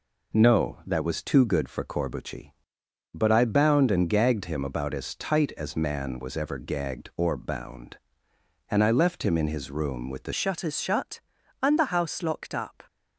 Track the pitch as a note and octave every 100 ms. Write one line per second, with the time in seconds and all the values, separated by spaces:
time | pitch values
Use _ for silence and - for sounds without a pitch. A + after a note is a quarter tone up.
0 | _ _ _ A2 A#2 G#2 A#1+ - - E2+
1 | D2+ D#2+ - C#3 A#2 F2 C2+ - C#2 D2+
2 | C#2 C2 - A#1+ - _ _ _ _ _
3 | _ E2 G#2+ A2 B2 G#2 D3+ D3 C3 F2+
4 | F2 G#2 B2 A#2 F2 D2+ C#2 D2+ C#2+ C#2
5 | - - - D#3 D3+ - D2 D#2+ D#2 C#2+
6 | C#2 B1+ B1+ D#2 D#2 C#2 C#2+ D2 C#2 B1
7 | - - E2+ C#2+ - C2 A1+ A#1+ A#1 -
8 | _ _ _ _ _ _ _ G#2 G#2+ A#2
9 | F3 - G#2 E2 D#2 D2+ C2+ D2 D2 B1+
10 | B1+ C2+ - C2+ G3 F3 E3 - - G#3+
11 | - - _ _ _ _ C#4 D4+ C#4+ F3+
12 | E3 - E3+ - - C#3+ A2 _ - _
13 | _